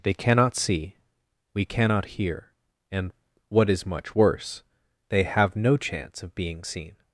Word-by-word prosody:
They 100 - +1
cannot 120 +2 +4
see, 95 0 -1 0.6
we 100 -1 -1
cannot 110 -4 +1
hear, 90 -3 -6 0.4
and, 95 -1 -4 0.4
what 110 -1 +5
is 95 -3 +1
much - - -8
worse, - - +2 0.5
they 95 -1 +3
have 100 0 +2
no 125 +7 +4
chance 80 - -7
of 90 0 -14
being 85 -2 -7
seen. - - -9
100 Hz, 150 wpm, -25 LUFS, 90-110 Hz, 0.6 s, what